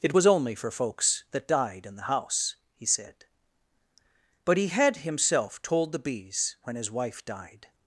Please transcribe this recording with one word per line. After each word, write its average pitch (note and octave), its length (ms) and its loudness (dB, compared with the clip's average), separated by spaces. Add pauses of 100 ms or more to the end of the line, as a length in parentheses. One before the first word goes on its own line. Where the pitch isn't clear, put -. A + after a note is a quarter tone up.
It D#3 140 0
was F#3 140 8
only C#3+ 280 4
for A2+ 160 -6
folks - 600 0
that C3+ 160 -6
died A2 380 -2
in G2+ 100 -14
the G2+ 80 -12
house, - 520 -2 (200)
he A#2 100 -12
said. - 400 -4 (1200)
But F3 120 4
he G3 100 2
had B3 300 2
himself D3 640 0
told E3 300 0
the D#3+ 80 -6
bees G#2 640 -6
when A#2+ 120 -8
his A2 160 -6
wife A#2+ 340 -6
died. G2 420 -12 (180)